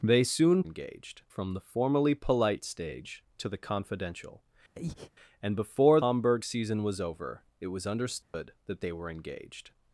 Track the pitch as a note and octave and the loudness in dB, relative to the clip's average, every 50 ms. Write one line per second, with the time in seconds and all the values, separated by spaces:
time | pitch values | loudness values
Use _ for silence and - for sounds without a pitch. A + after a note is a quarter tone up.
0 | - G#2+ A#2+ B2+ B2+ - - - D#3+ E3+ F3+ F#3 F3+ E2 D#2+ - C#2 - - - | 6 6 6 6 6 2 2 4 6 6 6 4 2 -2 -6 -10 -12 -12 -12 -16
1 | - - - - _ _ - - F#2+ F#2+ F#2 F#2+ _ - - A#2 B2+ C3+ C#3+ C#3+ | -18 -20 -20 -20 _ _ -8 -6 -4 -4 -4 -6 _ -6 -2 -2 0 2 2 4
2 | C#3+ D3 C#3+ C#3+ - - B2+ A#2+ A2 G#2+ G#2 - - - - - E2+ D#2 C2 B1 | 4 2 2 0 2 0 4 4 4 2 2 0 -6 -12 -10 -8 -8 -8 -8 -12
3 | - - - - _ _ _ - - G#2 G2+ - - - G#2+ G2+ F#2+ - G#2 F#2+ | -12 -14 -16 -16 _ _ _ -10 -8 -8 -8 -8 -6 -4 -4 -4 -2 -4 -6 -6
4 | G2 F2 F2 - - - - - _ _ _ _ _ _ _ - E3+ E3 - - | -6 -8 -8 -10 -14 -16 -18 -20 _ _ _ _ _ _ _ -10 -8 -8 -8 -10
5 | - - _ - - _ _ _ - G#2 G#2 G2+ G#2 - - - C3+ D3 D#3 D#3 | -16 -20 _ -20 -20 _ _ _ -4 -4 -2 -2 -4 -4 2 6 8 8 8 8
6 | C3+ B2 B2 B2 A2+ A#2+ A#2+ A#2 A2+ - - A#2+ A2+ G#2+ A2 G#2+ G#2+ G#2 F#2+ F#2 | 6 4 2 2 4 2 2 2 0 -4 -4 -4 -2 -2 -2 0 0 -2 -2 -2
7 | F#2 E2+ D#2+ E2 D2+ B1 A#1+ - _ _ _ _ F2+ F#2+ F#2 F#2+ F#2 G2+ G#2 A2+ | -4 -6 -6 -8 -10 -10 -10 -12 _ _ _ _ -8 -8 -6 -6 -6 -4 -4 -4
8 | B2 B2 - - _ _ - E2 D2+ - _ _ _ - G2 - - F2 E2+ E2 | -4 -4 -6 -10 _ _ -10 -10 -10 -10 _ _ _ -10 -8 -6 -6 -6 -6 -6
9 | E2+ E2 E2 D#2+ D#2+ D2+ C2+ - - - - - - - _ _ _ _ | -8 -8 -10 -10 -10 -10 -12 -12 -14 -16 -18 -18 -20 -20 _ _ _ _